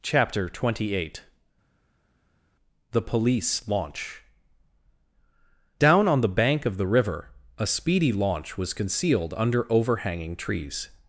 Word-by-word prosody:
CHAPTER 95 -4 +1
twenty 110 +4 -2
eight, 95 -6 -5 1.7
THE - - +2
POLICE 120 +1 0
LAUNCH - - -5 1.6
Down 180 +7 +7
on 145 -3 +4
the 110 - +3
bank 120 +9 +2
of 110 -6 -1
the 95 -1 -2
river 115 +2 +1 0.3
a - - -2
speedy 165 -5 +2
launch 100 -5 -3
was 90 -1 -3
concealed 100 - 0
under 120 +1 0
overhanging 100 -8 0
trees. 75 -5 -6
110 Hz, 115 wpm, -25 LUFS, 95-125 Hz, 1.7 s, Down